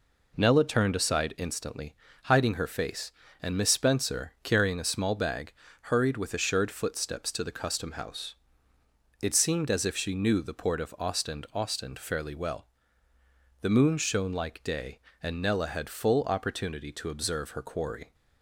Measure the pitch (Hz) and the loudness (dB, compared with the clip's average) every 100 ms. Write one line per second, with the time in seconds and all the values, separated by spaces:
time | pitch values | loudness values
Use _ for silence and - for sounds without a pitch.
0 | _ _ _ - 110 143 151 117 104 90 | _ _ _ 4 6 6 6 4 4 2
1 | - 80 78 - 85 - 78 - 73 _ | 2 2 0 -4 -6 -6 -8 -10 -12 _
2 | - - - 131 123 92 90 - 82 - | -20 -20 4 6 6 0 -4 -2 -4 -4
3 | - _ - _ 90 92 101 - 131 135 | -12 _ -20 _ -2 0 2 4 4 2
4 | - 64 64 _ - 110 98 87 - - | 0 -4 -6 _ 2 4 4 0 -2 -2
5 | 95 104 82 62 78 _ - - - 120 | -2 0 -2 -2 -10 _ -20 -20 0 2
6 | 131 135 90 87 - 95 101 - - - | 2 0 -6 -2 0 2 0 -2 -4 -2
7 | - - - - 87 - 85 - 82 - | -6 -4 -6 -4 -6 -6 -4 -4 -6 -8
8 | - - - - _ _ _ _ _ _ | -10 -10 -14 -16 _ _ _ _ _ _
9 | _ _ 101 - - 170 151 95 95 - | _ _ 2 2 4 2 0 0 0 -2
10 | - 92 107 101 76 80 92 82 78 - | -4 0 2 2 0 -2 -2 0 -4 -4
11 | 87 - - 73 73 101 107 - 67 65 | -4 -2 -4 -8 -6 -4 -4 -4 -8 -12
12 | - 80 76 73 85 67 _ _ _ _ | -4 -4 -4 -6 -6 -6 _ _ _ _
13 | _ _ _ _ _ _ 95 110 147 160 | _ _ _ _ _ _ 4 6 6 4
14 | - 104 95 90 82 - - 76 64 - | 0 0 0 -2 -4 -6 -4 -4 -6 -12
15 | _ _ 85 85 95 101 82 80 73 - | _ _ -6 -2 0 0 0 -4 -8 0
16 | 110 127 - 95 101 - 95 76 73 - | 4 4 2 -2 -2 -4 -6 -6 -8 -6
17 | 82 73 78 80 73 67 - 85 76 - | -6 -4 -4 -4 -4 -10 -8 -4 -4 -6
18 | - _ _ _ | -12 _ _ _